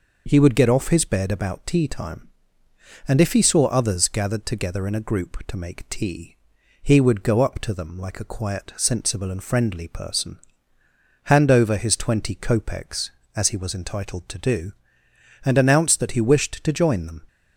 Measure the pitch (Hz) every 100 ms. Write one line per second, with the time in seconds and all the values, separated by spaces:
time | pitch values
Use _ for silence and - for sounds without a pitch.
0 | _ _ - 143 143 113 120 127 - 165
1 | - 101 98 101 98 - - 175 151 -
2 | 82 80 - _ _ _ _ _ _ -
3 | - 135 170 240 - 170 127 127 113 90
4 | - 110 101 107 - 113 92 98 98 107
5 | 107 104 85 - - 98 87 - - -
6 | 104 82 85 _ _ _ _ _ - 143
7 | 127 107 - 110 135 - - 92 82 90
8 | 95 - - - 107 98 - - - 113
9 | - 98 95 92 - 123 113 90 82 -
10 | - - - 90 _ _ _ _ _ _
11 | _ _ - 143 147 123 110 104 113 -
12 | - 113 - 95 - 117 - 90 - -
13 | - _ _ - 101 98 92 95 85 104
14 | 98 92 - - 131 107 90 - _ _
15 | _ _ _ _ 135 131 131 147 165 -
16 | 120 123 110 143 - - 156 143 170 101
17 | 80 80 - _ _